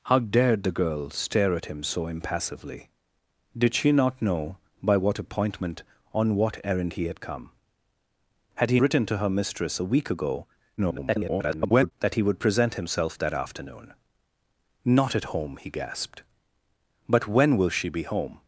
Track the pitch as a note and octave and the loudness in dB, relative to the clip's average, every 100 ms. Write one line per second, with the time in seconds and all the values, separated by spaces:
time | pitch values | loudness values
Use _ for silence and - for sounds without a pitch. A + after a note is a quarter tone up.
0 | - C3 A2+ A2+ B2+ G#2+ F#2+ E2+ E2+ D2+ | 4 2 4 4 4 2 0 0 -2 -2
1 | C#2+ - - A2 G2 E2+ - D2+ D2 - | -6 -8 -2 2 2 0 -4 -8 -6 -4
2 | E2 E2 - E2+ - - C#2+ B1+ - _ | -4 -6 -6 -6 -6 -10 -12 -14 -16 _
3 | _ _ _ _ _ A#2 A#2+ - D3 C#3+ | _ _ _ _ _ 2 2 4 4 4
4 | C3 C3 G#2 E2+ D#2 F#2+ _ _ G2+ G2+ | 2 0 0 0 -4 -10 _ _ 2 2
5 | G2 G2+ F#2 - G#2 - F2+ E2+ - _ | 2 -2 -6 -2 -2 -2 -6 -6 -14 _
6 | _ G#2+ A2+ G2+ A2 - G2 F#2 F2+ G2 | _ 0 2 4 2 0 -2 -2 -2 -2
7 | E2+ - - C#2 A#1+ _ _ _ _ _ | -4 -6 -10 -10 -12 _ _ _ _ _
8 | _ _ _ _ _ - A#2 B2+ B2+ D3 | _ _ _ _ _ -2 2 4 4 4
9 | G#2+ G#2 G2+ G2 G2 - D#2+ - F#2 C3 | 0 0 0 0 -2 -4 -4 -4 0 0
10 | - F2 D2 C2+ - _ _ - F#2 D2+ | 0 -2 -2 -4 -8 _ _ -2 -2 -2
11 | C2+ G#2+ G#2 F#2 - D#2+ G2 A#2+ G#2+ _ | -2 -2 0 -2 -2 -2 4 4 4 _
12 | - - G2+ G2 A2 G2+ A#2+ - F2 - | -2 2 0 2 0 2 0 -2 -4 -2
13 | E2 - D#2 D2 C2+ - C#2 B1+ - - | -2 -2 -4 -4 -6 -10 -12 -14 -20 -20
14 | _ _ _ _ _ _ _ _ B2 B2+ | _ _ _ _ _ _ _ _ 2 4
15 | C3 G#2+ - F2 D2 C2+ - - C2 - | 4 -2 -2 -6 -6 -10 -10 -8 -8 -8
16 | - - _ _ _ _ _ _ _ _ | -12 -14 _ _ _ _ _ _ _ _
17 | - A#2 G#2+ A2+ D3 A#2 F2+ - F2+ E2 | 0 0 4 4 6 4 2 0 -4 -6
18 | D#2 G#2 C#2+ - | -4 -6 -6 -10